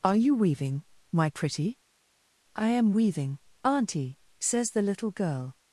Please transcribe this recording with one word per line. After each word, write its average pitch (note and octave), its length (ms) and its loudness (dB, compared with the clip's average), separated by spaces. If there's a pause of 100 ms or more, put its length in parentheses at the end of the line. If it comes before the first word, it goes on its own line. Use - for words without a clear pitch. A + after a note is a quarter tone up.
Are F#3+ 120 4
you A#3+ 180 4
weaving, D3 500 0 (280)
my D#3+ 180 2
pretty?" D#3 500 -4 (800)
"I A3 140 -2
am A#3 240 2
weaving, D#3 440 0 (280)
auntie," G3 520 0 (220)
says A#3+ 320 -2
the G#3+ 100 0
little G3+ 300 -2
girl. C3+ 460 -4 (160)